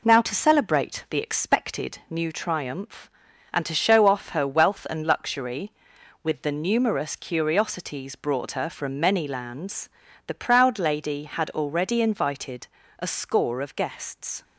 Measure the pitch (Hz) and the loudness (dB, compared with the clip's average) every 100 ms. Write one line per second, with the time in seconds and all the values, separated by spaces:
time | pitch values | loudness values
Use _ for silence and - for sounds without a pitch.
0 | 220 226 233 - 302 311 208 151 - - | 6 6 4 2 4 4 4 0 0 -10
1 | - 151 - - - - - - 131 - | -6 -4 -4 -6 0 0 0 -6 -8 -8
2 | _ 165 165 156 - 160 131 147 202 - | _ -6 -4 -6 -4 -2 -4 -8 -10 -16
3 | - _ _ _ _ - - 160 - 226 | -20 _ _ _ _ -4 -2 -2 4 6
4 | 208 202 - 165 139 143 170 202 - 160 | 6 4 -2 -2 0 4 4 2 -6 -4
5 | 156 - - - 123 127 202 _ _ - | 0 -2 -2 -6 -6 -6 -8 _ _ -20
6 | - _ 160 - 151 147 165 226 254 143 | -20 _ -4 -2 -2 -2 0 2 2 0
7 | 151 - - 165 156 170 220 - - 143 | -4 -8 -4 -2 2 2 0 -6 -10 -10
8 | 135 - 147 135 - 135 151 - 139 139 | -10 -8 -2 -2 -2 -4 -6 -4 -6 0
9 | 170 196 147 127 120 123 190 - - _ | 2 2 -2 -6 -6 -8 -10 -10 -14 _
10 | _ - - - - 240 254 220 165 151 | _ -18 -10 -8 4 6 6 4 0 0
11 | 151 143 151 - 156 - 147 160 185 240 | -2 -6 -6 -4 -2 -2 0 0 0 2
12 | 226 208 147 139 - 127 - _ _ - | 2 2 0 -2 -8 -10 -12 _ _ -8
13 | 180 - - 220 135 123 143 - 156 - | -6 -6 0 2 2 0 -4 -2 -4 -4
14 | - - - - _ | -14 -12 -12 -12 _